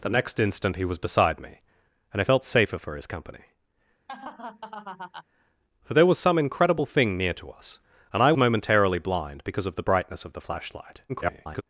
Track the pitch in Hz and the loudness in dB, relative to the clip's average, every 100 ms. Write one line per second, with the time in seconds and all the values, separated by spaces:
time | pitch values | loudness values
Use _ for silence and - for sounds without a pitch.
0 | 95 120 - - 104 - 101 90 92 87 | 0 0 0 0 0 0 -4 -2 -4 -4
1 | - - 85 78 - - _ _ _ _ | -2 2 2 0 -14 -20 _ _ _ _
2 | _ 101 98 131 - 123 101 85 - 73 | _ -4 2 0 2 2 2 -2 -10 -12
3 | - 82 - 58 _ _ _ _ _ _ | -10 -12 -12 -20 _ _ _ _ _ _
4 | - 254 269 - 226 214 214 214 202 185 | -18 -16 -16 -14 -16 -16 -16 -14 -16 -16
5 | 180 165 _ _ _ _ _ _ _ 135 | -16 -16 _ _ _ _ _ _ _ 4
6 | 180 175 180 170 143 - 175 160 143 147 | 6 6 4 2 0 2 2 2 2 2
7 | 113 92 92 85 73 - - - _ _ | 2 2 -2 -4 -10 -16 -16 -16 _ _
8 | _ 98 131 156 123 113 - 107 98 87 | _ 2 4 6 4 2 2 4 4 0
9 | 92 90 76 71 - 101 95 - - 92 | -2 -4 -4 -10 -8 -4 -4 -4 2 0
10 | - 82 85 - - - - - - - | 0 -12 -12 -14 -10 -10 -10 -16 -18 -20
11 | _ 131 - - 80 78 | _ -6 -6 -8 -12 -12